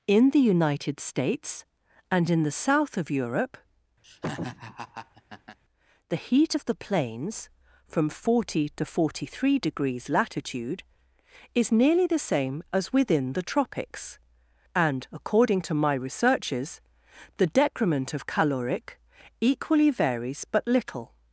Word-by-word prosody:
In 220 +7 +7
the 300 - +5
United 160 - +2
States, - - -4 0.5
and 175 -2 +2
in 165 -1 +4
the 150 -2 -1
south 285 -2 +2
of 165 -5 -3
Europe, 135 - -2 2.5
the - - -1
heat 310 +5 +2
of 310 - -2
the 235 - -1
plains 160 - -4 0.4
(from 155 -3 0
forty 185 -6 0
to 155 - -2
forty 155 0 -2
three 270 - +1
degrees 140 - -3
latitude) 150 - -2 0.7
is 235 -3 +2
nearly 315 +11 +5
the 330 -3 0
same 135 +3 -2
as 190 +5 -1
within 160 - +2
the 185 - -2
tropics; 275 +7 -4 0.6
and 150 -7 +1
according 210 +4 +2
to 165 0 -5
my 150 -1 +2
researches 135 - -1 0.6
the 190 - +4
decrement 170 - +1
of 145 -2 -6
caloric 130 - -1 0.4
equally 300 +5 +4
varies 130 - -2
but 215 +2 -1
little. 210 - -1
170 Hz, 120 wpm, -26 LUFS, -, 2.5 s, In